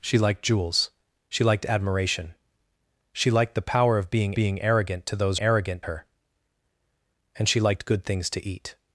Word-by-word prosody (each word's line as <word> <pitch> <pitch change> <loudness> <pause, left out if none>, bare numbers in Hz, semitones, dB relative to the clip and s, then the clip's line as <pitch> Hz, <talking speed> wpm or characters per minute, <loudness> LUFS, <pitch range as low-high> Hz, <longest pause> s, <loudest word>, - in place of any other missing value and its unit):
She 120 - +2
liked 105 -3 +1
jewels. 90 -8 +2 0.4
She - - 0
liked 110 -3 +2
admiration. 95 -5 -1 0.8
She - - +2
liked 115 -1 +2
the - - -2
power 120 -3 +3
of 95 -3 -5
being 105 0 -1
being 100 -3 -1
arrogant 100 -5 0
to 105 - -4
those 95 -2 0
arrogant 100 -5 0
her. 80 -1 -9 1.3
And 110 - -1
she 120 - +5
liked 100 -3 +1
good 110 -6 -1
things 90 -3 -3
to - - -5
eat. 95 -2 -10
100 Hz, 170 wpm, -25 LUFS, 95-110 Hz, 1.3 s, she